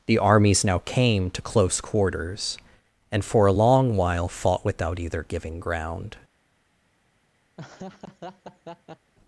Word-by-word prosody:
The 115 0 +3
armies 105 -1 +5
now 90 -4 +1
came 110 -7 0
to 95 - -8
close 90 - +1
quarters, 95 -2 -3 0.5
and 105 -2 -2
for 100 +1 +3
a 100 - +5
long 120 +3 +4
while 90 -1 -1
fought 90 0 -2
without 90 -3 -4
either 85 - -7
giving 80 +1 -10
ground. 85 -2 -8
95 Hz, 110 wpm, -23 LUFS, 90-105 Hz, 0.5 s, armies